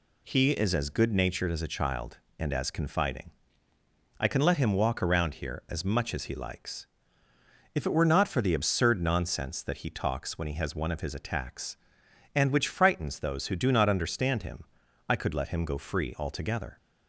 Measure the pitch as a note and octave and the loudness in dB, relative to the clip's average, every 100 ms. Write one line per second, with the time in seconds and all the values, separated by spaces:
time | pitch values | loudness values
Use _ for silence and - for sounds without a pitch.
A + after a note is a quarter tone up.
0 | _ _ - C3 C3+ - G#2 F2 C#2+ F2 | _ _ 0 4 4 4 2 2 0 2
1 | A#2 G2+ F#2 - F2+ E2 D#2+ - D2 B1 | 2 4 2 0 -2 -2 -4 -2 -2 -2
2 | A#1 - _ - D2+ C2+ C2+ - D2 - | -6 -12 _ -6 -2 -2 -4 -4 -4 0
3 | C#2+ B1+ - _ _ _ _ _ _ _ | -2 -4 -14 _ _ _ _ _ _ _
4 | _ _ A2 C3+ D3+ E3 B2 F#2+ A2+ - | _ _ 0 2 2 4 2 4 2 2
5 | F2 F2 E2+ - C2 B1 - D2 F#2 A2+ | 2 2 2 -2 -8 -8 -8 -6 -2 -2
6 | A#2 - - C2 A#1 - - - - _ | -2 -6 -6 -8 -8 -12 -14 -14 -16 _
7 | _ _ _ _ _ _ _ D3 F3+ D#3 | _ _ _ _ _ _ _ -4 0 4
8 | E3 E3 G3+ C3 G2 D#2 - - A#2+ A2 | 6 6 4 2 2 2 0 4 4 4
9 | E2 E2+ E2+ - C2+ - - D2 C2 - | 2 2 0 -2 -4 -6 -6 -6 -8 -4
10 | C#2 C2+ - - D#2 D#2 D2+ D#2+ D#2+ D#2 | -4 -4 -8 -6 -6 -4 -4 -2 -4 -2
11 | D2+ C#2+ - D2+ C2 - - - _ _ | -6 -8 -6 -6 -6 -12 -14 -14 _ _
12 | _ _ _ C#3+ C#3 C#3+ - - F#3+ - | _ _ _ 0 2 2 -2 4 2 4
13 | D2 - D2 C#2 - F2+ B2+ B2 G#2 F#2+ | -6 -4 -4 -4 -4 0 2 4 4 4
14 | E2 - C3 B2 - B1 - _ _ _ | 0 -2 -2 -2 -6 -12 -16 _ _ _
15 | - F2+ F#2+ C#2+ C#2+ E2 E2 C#2+ - F#2+ | -2 0 0 -2 -2 -2 -2 -4 -2 -2
16 | C2 - C#2+ - E2+ A2+ - - _ _ | -2 -4 -6 -4 -4 -4 -8 -14 _ _